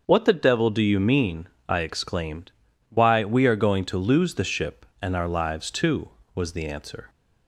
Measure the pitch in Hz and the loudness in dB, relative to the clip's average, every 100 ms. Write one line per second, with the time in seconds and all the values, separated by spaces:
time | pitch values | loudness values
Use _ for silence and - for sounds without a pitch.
0 | - 196 220 165 135 120 113 107 107 98 | 4 4 4 4 4 4 2 2 2 4
1 | 101 143 107 82 - _ - 90 80 - | 4 2 0 -4 -12 _ -4 -4 -2 -8
2 | - 90 80 80 - _ _ _ _ 110 | -6 -6 -6 -10 -16 _ _ _ _ 2
3 | 113 113 101 123 131 107 107 95 92 92 | 2 2 2 2 2 2 2 0 -2 -4
4 | 98 143 180 - 95 - 78 - - _ | 2 2 2 -2 -4 -4 -6 -8 -20 _
5 | 92 90 85 85 80 80 - - 165 110 | -6 -4 -2 -2 -4 -6 -10 -4 -2 -2
6 | - _ _ - 85 82 78 73 - - | -8 _ _ -8 -6 -6 -8 -10 -12 -18
7 | - _ _ _ | -20 _ _ _